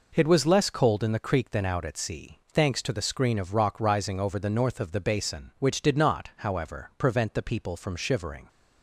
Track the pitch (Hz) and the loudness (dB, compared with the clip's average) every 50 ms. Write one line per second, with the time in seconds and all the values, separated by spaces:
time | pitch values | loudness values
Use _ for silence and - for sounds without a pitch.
0 | _ _ - - 151 147 180 156 127 156 180 208 196 - - - 139 117 107 101 | _ _ 0 0 4 6 6 4 6 6 4 4 4 0 0 4 4 4 4 2
1 | 113 110 110 110 - - - 131 117 - - 107 98 92 90 87 80 80 - - | 0 0 0 -2 0 2 2 2 2 0 -2 -2 0 0 -2 -2 -4 -6 -8 -8
2 | - - 85 71 127 - - _ _ _ _ - 156 139 117 - - - 107 107 | -8 -8 -8 -10 -12 -16 -20 _ _ _ _ 2 2 2 0 -2 -4 -4 -6 -4
3 | - - - - 131 120 117 104 92 85 101 110 107 101 - - 110 107 104 104 | -4 -6 -2 0 0 0 0 -2 -2 0 2 2 2 2 0 0 0 2 2 2
4 | 95 - 95 95 101 101 98 101 90 101 107 113 127 127 - - 107 80 80 107 | 0 -4 -2 -2 -2 -2 -2 -2 -2 0 0 2 0 0 -2 -4 -8 -4 -4 -2
5 | 87 110 107 101 - - - 76 65 - _ _ 135 135 123 - - 151 131 143 | -2 0 -2 -2 -4 -6 -8 -10 -14 -16 _ _ -2 0 0 2 0 2 2 4
6 | 156 135 101 - - - _ - - 107 95 87 78 - 78 69 - - _ _ | 2 2 0 -2 -8 -16 _ -6 -4 -2 -2 -2 -4 -6 -10 -14 -14 -16 _ _
7 | - 131 101 123 113 104 _ 123 - - 120 104 _ 98 87 - - 104 90 - | 0 0 2 2 0 0 _ -4 -4 -4 -6 -4 _ -6 -8 -6 -6 -8 -6 -6
8 | - - 139 107 92 80 73 - - - _ _ _ _ _ _ | -2 -2 -2 -2 -2 -8 -10 -12 -18 -20 _ _ _ _ _ _